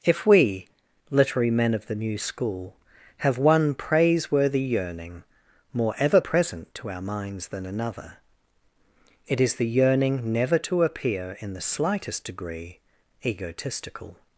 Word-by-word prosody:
If 170 0 +2
we 110 - +6 0.4
literary 135 -4 +3
men 115 0 +2
of 110 -1 -4
the 110 - -4
new 110 0 -4
school 95 -4 -5 0.4
have 135 -3 +1
one 150 +1 +4
praiseworthy 155 -4 +2
yearning 90 -8 -5 0.5
more 115 -2 0
ever 150 +7 +6
present 165 - -1
to 110 - -9
our 90 -1 -8
minds 100 -1 -7
than 95 -1 -8
another 110 +3 -7 1.1
it 130 -1 -1
is 125 -3 +3
the 120 - -1
yearning 130 0 +2
never 125 +9 +2
to 175 0 0
appear 95 - -2
in 100 -3 -9
the 90 - -11
slightest 185 +7 -2
degree 85 -1 -10 0.5
egotistical. - - -7
115 Hz, 135 wpm, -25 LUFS, 95-140 Hz, 1.1 s, we